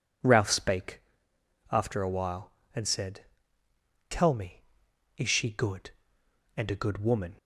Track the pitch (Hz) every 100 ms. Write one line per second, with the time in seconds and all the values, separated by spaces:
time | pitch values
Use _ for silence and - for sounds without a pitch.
0 | _ _ 127 117 104 - - 92 - -
1 | _ _ _ _ _ _ _ 113 - 104
2 | 95 92 92 90 107 _ _ - 101 -
3 | 95 92 - _ _ _ _ _ _ _
4 | _ - 170 120 90 - _ _ _ _
5 | _ - 123 - 120 104 110 95 - -
6 | _ _ _ _ _ - 104 101 107 98
7 | 107 117 87 -